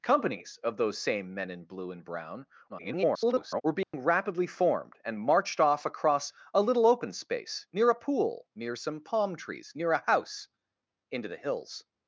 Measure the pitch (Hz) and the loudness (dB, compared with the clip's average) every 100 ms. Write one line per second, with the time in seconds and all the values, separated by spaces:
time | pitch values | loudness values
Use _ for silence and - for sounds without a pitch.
0 | - - 202 98 - - 117 107 110 101 | 4 2 2 -4 -12 -6 -4 0 0 0
1 | - 107 92 95 92 87 82 95 92 87 | -2 -2 -4 -8 -6 -8 -10 -8 -8 -10
2 | 85 85 80 107 139 - _ - 87 160 | -10 -10 -8 -12 -14 -20 _ -12 -6 0
3 | 170 113 233 247 - - 156 156 190 143 | 2 2 2 0 -2 -2 -2 -2 -4 -2
4 | 135 170 202 175 175 - 175 101 60 - | 2 2 0 -2 -4 2 2 2 -4 -10
5 | 113 107 117 175 190 - 151 147 147 - | -8 -2 4 4 4 2 2 2 -2 0
6 | 156 143 - - - 196 208 240 226 240 | 2 2 -2 -12 0 2 4 6 6 6
7 | 117 - - 78 - - - 185 233 233 | 0 -8 -4 -4 -4 -12 -6 2 2 2
8 | - 277 123 - - 107 117 120 - 151 | 0 2 2 0 -14 -8 -6 -4 -6 -6
9 | - 220 202 170 - 69 - 143 170 151 | -2 0 0 -2 -8 -10 -12 -4 0 2
10 | - 185 - - - _ _ _ _ _ | 4 2 2 -14 -14 _ _ _ _ _
11 | _ 127 104 87 139 98 - - _ _ | _ -6 -6 -6 -4 -4 -6 -16 _ _